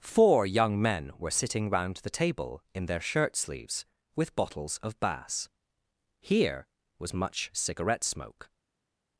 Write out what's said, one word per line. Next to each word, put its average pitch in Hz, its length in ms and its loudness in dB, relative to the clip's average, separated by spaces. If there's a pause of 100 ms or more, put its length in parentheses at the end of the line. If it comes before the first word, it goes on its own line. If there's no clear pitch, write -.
Four 170 460 6
young 104 340 4
men 90 380 0
were 80 120 -2
sitting 107 380 0
round 92 280 0
the - 120 -8
table 76 540 -4 (100)
in 92 140 -4
their 85 120 -2
shirt - 360 0
sleeves, - 500 -6 (300)
with 160 200 -2
bottles 78 460 -4
of 110 180 -8
Bass. - 480 -4 (720)
Here 101 460 0 (320)
was 87 160 -8
much - 400 -4
cigarette 95 500 -2
smoke. - 480 -8 (680)